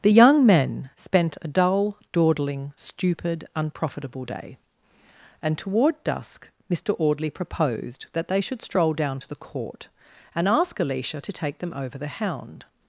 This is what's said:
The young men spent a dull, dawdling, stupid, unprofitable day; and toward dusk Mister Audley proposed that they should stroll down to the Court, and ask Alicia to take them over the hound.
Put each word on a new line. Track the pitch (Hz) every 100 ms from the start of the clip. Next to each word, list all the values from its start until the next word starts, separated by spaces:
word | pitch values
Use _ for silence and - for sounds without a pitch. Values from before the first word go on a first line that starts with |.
The | 208
young | 214 240 302
men | 247 170 127 117 131
spent | - - 180 165 -
a | 156
dull, | 143 180 196 208 202 _
dawdling, | 170 160 151 143 139 139 -
stupid, | - - 180 165 175 165 -
unprofitable | 160 156 - 170 - 135 131
day; | 123 - - - _ _ _ _ _ _ - _
and | 156 156
toward | 196 202 285 -
dusk | - 135 123 - - _ _
Mister | 170 - -
Audley | 156 147 156
proposed | - 180 - 147 117 123 120 -
that | 165 -
they | 196
should | - 254
stroll | - 196 160
down | 151 143 135
to | -
the | 147
Court, | - 139 113 - - _ _ - -
and | 165 185
ask | 240 359 -
Alicia | 147 131 131 147
to | -
take | - 151 147
them | 175
over | 160 131 127
the | 143
hound. | - 202 135 - 123 - _